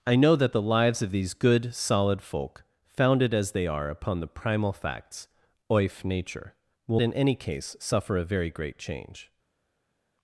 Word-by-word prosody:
I 125 0 +4
know 150 +6 +8
that 130 -5 +2
the 115 - +1
lives 115 +2 +3
of 100 - -4
these 95 -1 -3
good 120 +1 +3
solid 100 -3 +1
folk, 70 -2 -8 0.2
founded 130 -2 +3
as 100 -2 0
they 95 -4 -1
are 75 -2 -3
upon 85 +5 -5
the 80 - -6
primal 105 +2 -2
facts - - -9 0.4
Oif 100 -4 +1
Nature, 95 0 -6 0.3
will 115 0 +2
in 115 -1 +2
any 135 -1 +3
case 70 -10 -8
suffer - - -1
a 90 - -1
very 85 -1 -2
great - - -8
change. - - -12
105 Hz, 170 wpm, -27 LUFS, 90-120 Hz, 0.4 s, know